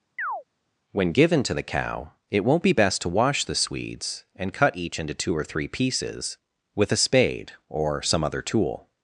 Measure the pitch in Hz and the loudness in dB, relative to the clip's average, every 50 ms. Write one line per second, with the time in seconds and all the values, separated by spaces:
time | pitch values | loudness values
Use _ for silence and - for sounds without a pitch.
0 | _ _ _ - - 1077 906 679 - _ _ _ _ _ _ _ _ _ - 101 | _ _ _ -8 -8 -6 -8 -8 -10 _ _ _ _ _ _ _ _ _ -2 0
1 | 92 87 80 - 151 165 175 147 117 - 85 73 69 - - 69 62 57 57 58 | 0 2 6 4 4 6 4 0 0 0 -4 -4 -4 -2 -4 -2 -2 -2 -6 -8
2 | 71 80 _ _ _ _ 107 101 90 120 147 175 - 196 160 - 104 95 - - | -10 -12 _ _ _ _ 0 0 2 2 2 4 4 4 4 6 4 2 2 -2
3 | - 90 85 101 120 139 139 - - - 76 - - - 71 64 60 57 58 60 | -4 0 0 2 2 2 0 -2 -4 -2 -2 -2 -2 -2 -4 -6 -6 -8 -8 -8
4 | - - - - _ _ _ - 95 95 - - 143 139 - 92 87 80 - - | -10 -10 -10 -12 _ _ _ -8 -8 -8 2 2 2 2 2 -2 -6 -6 -4 -4
5 | 80 73 71 - - 95 87 78 71 - - 78 71 69 - - 131 131 - - | -4 -6 -4 -4 -2 0 0 0 -2 -2 -4 -4 -4 -4 -2 -2 0 0 0 -2
6 | - 57 55 - - - - _ _ _ _ _ _ _ _ 98 104 - 113 - | -4 -4 -6 -6 -8 -8 -10 _ _ _ _ _ _ _ _ 0 2 2 4 2
7 | - - - 131 117 76 64 55 52 - - - _ _ - 76 78 76 73 73 | 2 4 6 4 4 4 0 -4 -10 -14 -18 -20 _ _ -4 -2 -2 0 -2 -2
8 | - - - 82 78 73 71 67 - - - 113 90 67 57 - - _ _ _ | 0 0 0 2 2 0 -2 -4 -4 0 0 2 2 0 -2 -8 -14 _ _ _